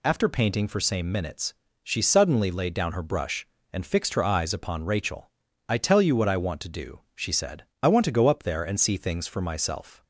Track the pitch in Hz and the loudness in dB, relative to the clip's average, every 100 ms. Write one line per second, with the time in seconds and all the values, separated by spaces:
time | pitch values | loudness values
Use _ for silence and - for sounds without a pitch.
0 | 139 170 208 - 107 104 104 101 - 92 | 0 0 0 2 0 2 -2 -2 -2 -2
1 | 87 98 80 - - - _ _ - 117 | -2 -2 -4 -8 -10 -10 _ _ -6 -2
2 | 110 196 196 123 98 87 90 85 85 92 | 4 4 6 4 2 0 -4 -2 -2 -4
3 | 80 90 69 - - _ _ 90 - 202 | -2 -2 -2 -8 -10 _ _ -8 0 0
4 | 202 - 92 92 82 95 - 82 82 104 | 0 0 2 0 0 -4 -4 -4 -2 -2
5 | - - - _ _ _ - 117 - 202 | -2 -8 -14 _ _ _ -4 -4 4 4
6 | 185 120 104 95 90 80 90 82 64 - | 6 4 2 2 -2 -6 -8 -10 -12 -14
7 | _ - - - 62 76 - _ 147 226 | _ -12 -4 -4 -6 -12 -18 _ 4 4
8 | 208 117 123 143 - 82 82 101 - 95 | 4 4 4 4 -2 -4 -4 -2 0 0
9 | 92 85 - - 87 80 - 73 - - | -2 -4 -6 -4 -4 -4 -6 -6 -12 -20